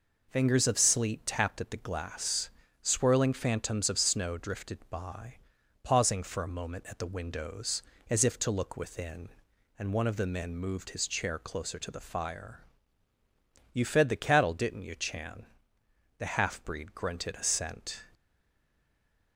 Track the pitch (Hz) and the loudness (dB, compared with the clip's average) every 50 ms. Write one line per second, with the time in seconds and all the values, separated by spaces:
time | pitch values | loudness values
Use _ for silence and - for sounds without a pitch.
0 | _ _ _ _ _ _ - 131 131 123 127 131 - 127 107 - - - - 123 | _ _ _ _ _ _ 0 2 4 6 6 6 6 4 4 6 6 6 6 4
1 | 117 107 107 - - - - - 107 98 - - 113 - - 110 - - 87 78 | 2 0 -2 -2 -4 -4 2 2 2 2 0 -4 -8 -8 -8 -10 -6 -4 -4 -4
2 | 82 98 - - - - - - - - - - - _ _ _ _ - - - | -4 -6 -8 -6 -4 -2 -2 -2 -4 -4 -12 -20 -20 _ _ _ _ 0 2 4
3 | - 127 127 131 135 131 127 - - 127 113 107 - - 113 107 101 - 98 - | 6 6 8 8 6 4 2 2 0 0 0 0 0 -2 -2 0 0 0 2 2
4 | - - - 107 90 85 85 85 - 98 92 - - - 95 - - - - 87 | 2 2 2 0 0 -2 -4 -4 -4 -6 -6 -6 -6 -10 -10 -10 -8 -10 -10 -8
5 | 90 92 - - 113 120 - - - _ _ _ _ _ _ _ - - 131 123 | -8 -8 -10 -12 -14 -14 -16 -18 -20 _ _ _ _ _ _ _ 2 4 6 6
6 | 117 - 107 92 87 - - 98 85 90 90 87 87 82 85 87 - - - _ | 6 4 2 0 -4 -4 -4 -4 -4 -4 -4 -6 -6 -6 -6 -8 -10 -12 -8 _
7 | 90 87 95 90 85 85 - 82 78 82 85 101 113 - - - - - - - | -6 -6 -4 -6 -6 -4 -6 -6 -6 -6 -8 -6 -4 -4 -4 -4 -6 -12 -20 -20
8 | - - 123 110 - 117 - - - 123 107 95 90 - - - 82 - - - | -2 0 4 6 6 4 4 2 -2 0 0 0 -2 -2 -4 -8 -8 -8 -6 -8
9 | 87 85 80 87 85 - - - _ _ _ _ _ _ _ - 104 98 98 113 | -8 -8 -8 -10 -12 -14 -16 -20 _ _ _ _ _ _ _ -6 -4 0 0 2
10 | 113 117 107 101 98 90 90 90 85 87 85 85 92 95 95 90 - - - - | 2 2 2 0 0 0 0 -2 -4 -4 -4 -4 -2 -2 -2 -4 -6 -8 -6 -6
11 | - - - - - 90 80 78 - - - 87 82 - - 82 - - - - | -4 -4 -2 -2 -2 -2 -4 -4 -8 -6 -6 -6 -4 -4 -8 -8 -10 -10 -10 -12
12 | - - - 90 82 82 85 98 101 - 127 - - - _ _ _ _ _ _ | -14 -6 -4 -4 -4 -4 -6 -8 -12 -14 -16 -18 -20 -20 _ _ _ _ _ _
13 | _ _ _ _ _ _ _ _ _ _ _ - _ _ _ 123 120 - - 156 | _ _ _ _ _ _ _ _ _ _ _ -20 _ _ _ -2 -2 4 6 4
14 | 151 127 110 - - - 147 151 127 85 85 85 120 - - 104 92 85 85 - | 6 6 2 -2 2 6 6 6 6 4 2 0 -2 -2 -2 -6 -10 -10 -8 -6
15 | - - - 80 78 82 - - 110 - - _ _ _ _ _ _ _ _ _ | -6 -6 -6 -8 -10 -10 -12 -14 -18 -20 -20 _ _ _ _ _ _ _ _ _
16 | _ _ _ _ 104 95 - - 101 92 - - _ - 80 76 76 80 - - | _ _ _ _ -8 -2 2 2 2 0 0 -8 _ -8 -8 -8 -8 -12 -8 -4
17 | - 90 87 87 - - - - - - - - 82 80 - - - - - - | -4 -4 -2 -4 -6 -8 -6 -2 0 0 0 0 -2 -6 -8 -10 -12 -12 -12 -12
18 | - - _ _ _ _ _ _ _ _ _ _ _ _ _ _ _ _ _ _ | -16 -20 _ _ _ _ _ _ _ _ _ _ _ _ _ _ _ _ _ _
19 | _ _ _ _ _ _ _ | _ _ _ _ _ _ _